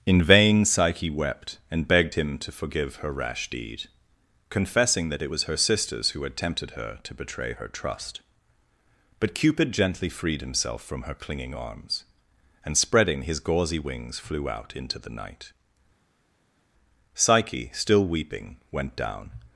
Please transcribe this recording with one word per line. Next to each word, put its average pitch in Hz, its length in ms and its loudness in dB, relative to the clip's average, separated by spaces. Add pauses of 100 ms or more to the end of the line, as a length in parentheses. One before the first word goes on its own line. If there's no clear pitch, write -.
In 90 200 6
vain 104 420 8
Psyche 85 460 2
wept 73 480 -4 (100)
and 80 180 -2
begged 87 280 6
him 73 260 -2
to - 140 -12
forgive 76 440 -6
her 76 140 -6
rash 64 380 -8
deed, 57 360 -10 (640)
confessing 101 600 0
that 73 120 -4
it 73 100 -4
was 78 160 -2
her 76 120 -2
sisters - 540 0
who 69 120 -8
had 67 140 -8
tempted 80 340 -4
her 57 320 -10
to - 120 -14
betray 62 400 -8
her 57 120 -10
trust. - 540 -8 (960)
But 110 140 -2
Cupid 151 400 2
gently 92 380 0
freed 80 300 -2
himself 64 420 -4
from 65 200 -8
her 73 120 -8
clinging 65 400 -8
arms, - 500 -8 (580)
and 76 140 -2
spreading 90 460 4
his 78 160 -4
gauzy 85 400 0
wings 65 420 -8
flew 73 300 -6
out 57 260 -10
into 65 240 -8
the - 100 -14
night. 53 440 -12 (1600)
Psyche, 113 580 2
still 101 320 4
weeping, 76 520 -4 (140)
went 69 240 -4
down 50 360 -6 (240)